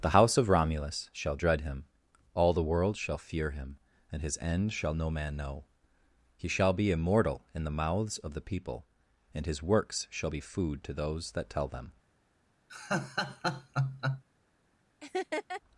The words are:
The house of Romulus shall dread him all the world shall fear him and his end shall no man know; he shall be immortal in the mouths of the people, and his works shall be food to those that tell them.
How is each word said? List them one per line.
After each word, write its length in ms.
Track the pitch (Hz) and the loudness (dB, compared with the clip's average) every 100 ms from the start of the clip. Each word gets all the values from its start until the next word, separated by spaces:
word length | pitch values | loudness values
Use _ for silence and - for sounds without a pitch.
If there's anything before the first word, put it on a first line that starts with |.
The 160 | 85 | 8
house 220 | 98 113 - | 8 8 6
of 120 | 113 | 6
Romulus 640 | 87 78 76 73 - - | 6 6 0 -4 -8 -12
shall 240 | - 80 | -6 -4
dread 280 | 71 85 78 | 0 2 2
him 220 | 73 67 65 _ _ _ _ | 0 -8 -10 _ _ _ _
all 200 | - 87 | 4 4
the 100 | 87 | 6
world 340 | 80 85 95 107 | 2 2 2 0
shall 220 | - 78 | -6 -6
fear 320 | - 80 78 | -4 -2 -2
him 300 | 73 67 71 _ _ _ | -4 -10 -14 _ _ _
and 100 | 78 | -6
his 160 | 78 - | -4 -4
end 320 | 85 85 107 | 0 2 0
shall 220 | - 80 | 0 -2
no 160 | 80 80 | 0 0
man 240 | 78 76 | -2 -4
know; 300 | 71 69 69 - _ _ _ _ _ _ _ | -4 -6 -8 -14 _ _ _ _ _ _ _
he 100 | 87 | -4
shall 260 | - 95 | 2 2
be 200 | 90 104 | 4 2
immortal 520 | 82 85 107 92 64 _ | 2 4 4 2 -2 _
in 120 | 82 | -6
the 140 | 78 76 | -4 -2
mouths 380 | 78 92 110 - | 0 0 -2 -6
of 140 | 78 | -8
the 160 | 71 - | -10 -6
people, 380 | 92 - 58 - _ _ _ _ | -8 -6 -10 -12 _ _ _ _
and 100 | 80 | -6
his 160 | 78 73 | -4 -4
works 460 | 82 107 - - - | 2 2 2 -8 -8
shall 220 | - 80 | -6 -4
be 120 | 76 | -6
food 420 | - - 82 71 | -6 -2 -2 -2
to 100 | - | -8
those 380 | 73 76 80 - | -4 -4 -4 -6
that 180 | - - | -8 -6
tell 180 | 76 69 | -4 -4
them. 260 | 62 62 - _ _ _ _ _ _ _ - - 185 - - 147 - 175 - - 139 135 - 135 135 _ _ _ _ _ _ _ _ 294 370 359 320 - - _ | -6 -12 -18 _ _ _ _ _ _ _ -20 -6 -4 -4 -6 -8 -4 -6 -6 -6 -2 -2 -2 -4 -4 _ _ _ _ _ _ _ _ -8 -6 -4 -6 -6 -12 _